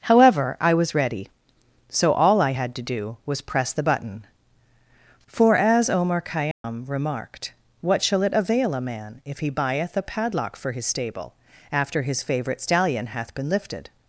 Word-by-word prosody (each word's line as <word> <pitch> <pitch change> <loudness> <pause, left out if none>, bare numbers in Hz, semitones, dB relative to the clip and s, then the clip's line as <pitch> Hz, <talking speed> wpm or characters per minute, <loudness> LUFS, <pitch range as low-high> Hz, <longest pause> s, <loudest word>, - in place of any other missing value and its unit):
However, 230 - +7
I 170 +1 +4
was 165 -1 +1
ready; 125 -9 -1 0.6
so - - +3
all 200 +1 +5
I 135 -6 +2
had 125 -2 -4
to 125 - -6
do 115 -2 -6
was 140 -2 -3
press 130 -2 -2
the 150 - -2
button, 115 -9 -2 1.0
for 225 -1 +5
as 230 +3 +4
Omar 175 -1 +1
Khayyam 140 -7 -6
remarked: 140 +1 -5 0.3
'What 190 +3 +1
shall 195 -1 +2
it 200 - +1
avail 225 - +1
a 130 - -3
man 115 -1 -9
if 140 -1 -10
he 150 - -2
buyeth 150 +6 -2
a - - +1
padlock 220 -2 -4
for 135 - -6
his 120 -2 -7
stable 120 -4 -4 0.4
after 140 +1 -1
his 135 -1 -2
favourite 130 -2 -3
stallion 170 -10 +1
hath 115 0 -8
been 140 +2 -6
lifted?' 200 +1 -4
145 Hz, 170 wpm, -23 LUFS, 125-180 Hz, 1.0 s, However